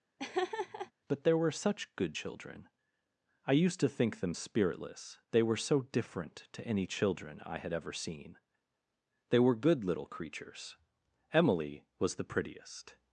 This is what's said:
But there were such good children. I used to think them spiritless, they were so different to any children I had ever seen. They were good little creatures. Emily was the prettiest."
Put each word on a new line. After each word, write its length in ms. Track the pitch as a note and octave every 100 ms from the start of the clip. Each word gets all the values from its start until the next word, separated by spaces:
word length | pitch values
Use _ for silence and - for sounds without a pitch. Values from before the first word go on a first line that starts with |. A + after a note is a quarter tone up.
| _ _ C4+ F4+ F#4 A4 F#4 - F#4 _ _
But 160 | C3+
there 140 | E3 E3
were 140 | E3
such 420 | - G3+ G3+ - -
good 200 | E2+
children. 560 | D#2 - - - - - _ _ _ _ _ _ _ -
I 60 |
used 260 | C#3+ F3+ -
to 100 | C3
think 300 | - A#2 -
them 160 | F2+
spiritless, 880 | D#2+ - A2+ F#2 - D#2 - - - _
they 120 | A#2
were 140 | A2+ A2
so 260 | - D3
different 640 | A#2+ B2 - - D2+ - -
to 160 | - -
any 180 | G#2
children 560 | F#2 - G#2 E2+ D2+ D2+
I 120 | - E2
had 160 | F2
ever 200 | E2 D2+
seen. 440 | - - D2+ D#2 - _ _ _ _ _ _ _ _ _
They 100 | A#2+
were 160 | B2
good 300 | A2+ D3 D#3
little 220 | F#2 D#2 C#2
creatures. 680 | - D#2+ - - - - - _ _ _ _ _
Emily 540 | D#3 E3+ F2 D2 C#2+ _ _
was 180 | F#2+ -
the 80 |
prettiest." 680 | F2+ - D#2+ D2 - - - - _